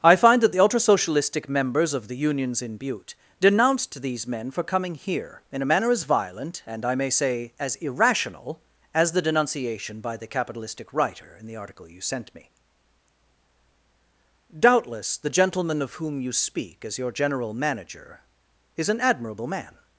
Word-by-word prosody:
I 170 +2 +11
find 235 +5 +7
that 220 - +5
the 185 - -2
ultra 210 +5 +6
Socialistic 160 -9 +3
members 140 +3 +1
of 125 -7 -4
the 125 - -8
unions 135 -4 -1
in 110 -3 -9
Butte 135 +4 -8 0.3
denounced 235 - +4
these 125 -4 -5
men 120 0 -6
for 170 +5 -3
coming 185 -3 -2
here, 180 +6 -6
in 135 - -5
a - - -1
manner 235 - +3
as 240 - +1
violent 135 - -2
and 115 +1 -8
I 125 +1 0
may 135 0 -1
say 125 -3 +1
as 140 -3 -2
irrational 145 -7 0 0.3
as 165 +1 +4
the 180 +1 +1
denunciation 135 - -2
by 115 0 -6
the 115 0 -13
capitalistic 120 -4 -7
writer - - -2
in 110 +1 -17
the 115 0 -12
article 100 -5 -14
you 85 +3 -22
sent 95 - -5
me. - - -23 2.1
Doubtless 220 - +4
the 150 - -4
gentleman 180 -4 +2
of 135 - -5
whom 150 -4 -6
you 125 0 -5
speak - - -2
as 105 - -5
your 125 -1 -4
general 135 -6 -2
manager 120 - -6 0.6
is 160 - -1
an 220 +3 0
admirable 120 - 0
man. - - -8
140 Hz, 170 wpm, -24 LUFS, 120-170 Hz, 2.1 s, I